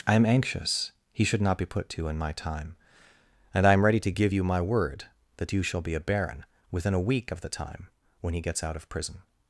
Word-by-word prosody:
I 105 Hz, -, +7 dB
am 115 Hz, +1 st, +8 dB
anxious 120 Hz, +3 st, +2 dB, 0.2 s
he -, -, +1 dB
should 105 Hz, 0 st, +2 dB
not 95 Hz, -3 st, +2 dB
be -, -, -1 dB
put -, -, -5 dB
to 80 Hz, -1 st, -5 dB
in 75 Hz, 0 st, -4 dB
my 80 Hz, -1 st, -3 dB
time, 80 Hz, 0 st, -7 dB, 0.8 s
and 95 Hz, +1 st, +6 dB
I 100 Hz, -, +11 dB
am 100 Hz, +1 st, +6 dB
ready 110 Hz, +1 st, +6 dB
to 100 Hz, -, -1 dB
give 100 Hz, +2 st, +2 dB
you 100 Hz, -1 st, +1 dB
my 90 Hz, -1 st, +1 dB
word 85 Hz, -, 0 dB, 0.3 s
that -, -, -6 dB
you 95 Hz, -1 st, +1 dB
shall 90 Hz, 0 st, -1 dB
be 80 Hz, 0 st, -4 dB
a 80 Hz, -, -2 dB
baron 100 Hz, +1 st, -2 dB, 0.3 s
within 90 Hz, +2 st, -1 dB
a 90 Hz, -, +2 dB
week 125 Hz, +4 st, 0 dB
of -, -, -7 dB
the -, -, -8 dB
time -, -, -9 dB, 0.3 s
when 85 Hz, -1 st, -3 dB
he 85 Hz, -, -3 dB
gets 85 Hz, 0 st, -2 dB
out 80 Hz, -1 st, -5 dB
of 80 Hz, -, -13 dB
prison." -, -, -6 dB
90 Hz, 245 wpm, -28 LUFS, 85-105 Hz, 0.8 s, I